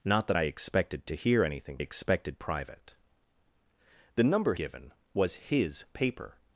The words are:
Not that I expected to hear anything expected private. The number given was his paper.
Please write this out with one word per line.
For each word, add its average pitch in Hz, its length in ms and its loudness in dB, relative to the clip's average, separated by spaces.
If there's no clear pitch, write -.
Not 104 240 2
that 92 100 2
I 85 80 4
expected 78 600 -2
to 82 100 -4
hear 117 280 4
anything 71 340 -4
expected 76 600 -2
private. - 640 -8
The 117 80 4
number 156 320 2
given 65 380 -10
was 95 220 2
his 92 580 -2
paper. - 440 -4